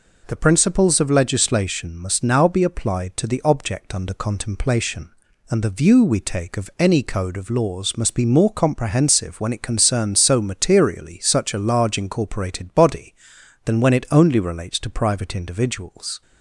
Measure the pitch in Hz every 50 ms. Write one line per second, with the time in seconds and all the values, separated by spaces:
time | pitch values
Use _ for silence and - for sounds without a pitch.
0 | _ _ _ _ - - - - - 156 170 - - 190 175 196 190 185 156 -
1 | 156 139 143 139 135 - 135 117 - - 127 110 98 90 - - - 85 82 85
2 | 87 95 - - - 117 123 139 156 175 180 190 180 175 - - - 113 95 92
3 | 90 92 _ - - 110 120 127 - 151 151 139 - - 101 - _ _ - 95
4 | 92 92 95 _ - 107 104 95 - 107 101 - - 131 120 117 - - - -
5 | 80 - _ _ _ _ _ _ _ - 120 113 107 110 95 98 139 190 240 254
6 | 233 165 113 95 - - - 92 85 - - 107 90 - _ - 170 185 180 143
7 | 113 - - 104 92 92 90 98 95 - 117 123 113 101 90 92 98 - - -
8 | 113 - - - 120 117 123 151 190 214 - - 175 151 143 - 120 104 87 127
9 | 143 147 - - - - - - 107 110 120 - - - 117 110 - - 127 120
10 | 110 104 98 - - - 139 120 104 98 95 _ - - 190 202 160 104 - -
11 | - - 87 - - - - 135 110 - - 101 101 110 120 120 117 110 - -
12 | 101 95 - 117 107 - - 107 95 90 - - 92 90 _ - 165 156 - -
13 | - - _ _ _ - - - - _ _ _ _ - 113 113 123 131 127 127
14 | - - - 147 170 170 127 110 90 87 85 85 85 92 - - - 113 - -
15 | 117 107 101 92 92 - - 98 87 87 87 98 123 127 - - 92 80 _ -
16 | - - - - _ _ _ _